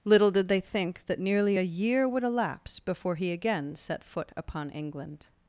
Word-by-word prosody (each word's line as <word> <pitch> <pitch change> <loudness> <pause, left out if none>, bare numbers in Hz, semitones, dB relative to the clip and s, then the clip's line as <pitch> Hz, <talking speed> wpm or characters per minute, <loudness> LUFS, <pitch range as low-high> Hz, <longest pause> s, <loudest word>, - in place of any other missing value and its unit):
Little 210 -1 +8
did 195 -1 +3
they 195 0 +4
think 185 -2 -3
that - - -2
nearly 200 0 +3
a - - +3
year 220 +9 +2
would 255 0 0
elapse 240 -3 -1
before 180 -1 -3
he 180 +1 -1
again 170 -6 -2
set - - -6
foot - - -8
upon 150 -2 -8
England. 150 0 -10
190 Hz, 185 wpm, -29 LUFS, 170-210 Hz, -, Little